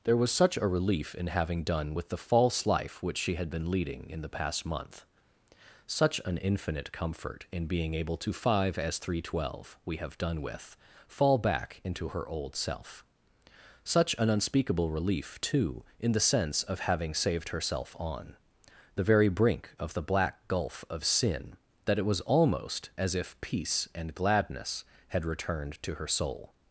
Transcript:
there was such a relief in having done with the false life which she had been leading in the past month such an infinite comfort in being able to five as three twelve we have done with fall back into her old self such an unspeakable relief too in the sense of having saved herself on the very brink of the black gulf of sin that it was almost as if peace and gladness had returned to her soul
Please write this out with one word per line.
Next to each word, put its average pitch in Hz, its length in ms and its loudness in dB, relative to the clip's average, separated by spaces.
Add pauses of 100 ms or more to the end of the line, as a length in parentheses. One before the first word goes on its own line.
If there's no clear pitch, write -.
there 117 140 6
was 120 140 4
such - 260 4
a 107 100 2
relief 90 460 2
in 87 140 -4
having 85 360 0
done 78 300 0
with 85 180 -4
the - 80 -4
false - 480 2
life 90 380 0
which 87 140 -2
she 90 180 -2
had 82 140 -4
been 82 200 -2
leading 87 400 -2
in 80 120 -8
the 73 80 -6
past - 340 -4
month - 400 -6 (840)
such - 380 0
an 90 140 -2
infinite 90 540 0
comfort - 600 -6
in 85 140 -2
being 80 280 0
able 82 240 0
to - 140 -2
five 95 460 2
as 80 200 -2
three 85 240 -2
twelve - 640 -6
we - 140 -4
have 73 200 -8
done 82 240 -2
with - 360 -10 (300)
fall 139 300 4
back 80 440 -2
into 82 280 -4
her - 180 -4
old 73 280 -6
self - 500 -8 (760)
such - 360 2
an 110 100 4
unspeakable 101 600 2
relief 80 500 -2
too 80 420 0 (160)
in 117 120 2
the 110 80 2
sense 90 440 2
of 95 180 -4
having 82 340 0
saved 85 340 0
herself 76 500 -4
on 76 380 -6 (600)
the 98 60 0
very 107 260 8
brink 95 500 2
of 80 140 -6
the 85 100 -2
black 92 440 0
gulf - 420 -2
of - 160 -8
sin - 520 0 (280)
that 101 120 2
it 98 80 0
was 101 160 2
almost 120 760 2
as 92 180 0
if - 260 -4
peace - 540 -4
and 80 180 -6
gladness 92 720 0 (260)
had 85 160 0
returned 78 560 -4
to - 140 -6
her 78 120 -8
soul - 460 -4 (180)